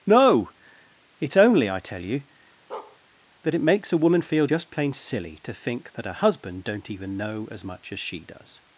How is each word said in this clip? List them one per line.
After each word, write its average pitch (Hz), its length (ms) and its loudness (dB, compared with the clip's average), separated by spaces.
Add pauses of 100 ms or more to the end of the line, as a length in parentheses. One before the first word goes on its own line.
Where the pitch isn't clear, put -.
No! 208 440 6 (680)
It's 147 180 -2
only, 196 320 6
I 95 100 -4
tell 92 220 -12
you, 117 220 -4 (1200)
that 160 120 -2
it 165 80 0
makes 190 300 0
a 175 60 2
woman 170 240 4
feel 156 240 0
just 147 280 -2
plain 143 220 -4
silly 82 500 -10
to 120 100 -10
think - 400 -8
that 113 140 -12
her 92 60 -10
husband 98 500 -2
don't 104 260 -8
even 98 280 -8
know 107 340 -8
as 110 120 -14
much 92 300 -14
as - 60 -10
she - 220 -10
does. - 380 -20 (200)